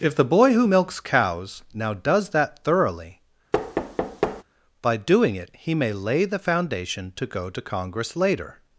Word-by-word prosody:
If 155 -2 +1
the 145 - +5
boy 235 - +7
who 240 +1 +5
milks 185 -2 +3
cows 95 +2 0
now 110 0 -3
does 195 - +1
that 150 -2 0
thoroughly, 95 - 0 1.6
by 115 -1 +1
doing 145 - +3
it 90 -2 -10
he 165 - -4
may 135 -9 0
lay 105 - 0
the 205 0 -2
foundation 100 - -3
to - - -5
go 90 +1 -7
to 95 - -9
Congress 95 - -6
later. 185 -2 -1
145 Hz, 155 wpm, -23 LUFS, -, 1.6 s, boy